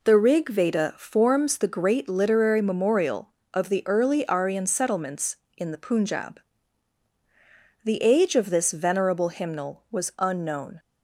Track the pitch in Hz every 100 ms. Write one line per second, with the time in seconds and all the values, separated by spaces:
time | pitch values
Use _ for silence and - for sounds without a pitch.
0 | - 214 226 320 302 202 175 165 156 -
1 | - 220 233 277 294 - 196 - 180 254
2 | - 185 202 220 220 220 202 185 196 220
3 | 151 104 - _ _ 185 190 196 - 208
4 | 254 294 - 180 190 190 185 - 254 190
5 | 143 143 - - _ _ 170 156 - 233
6 | 196 156 - - _ _ _ _ _ _
7 | _ _ _ _ _ - _ _ 220 220
8 | 220 285 370 269 202 175 - 160 175 190
9 | 185 175 170 - 175 151 143 - _ 196
10 | 175 - 185 185 165 147 135 160 _ _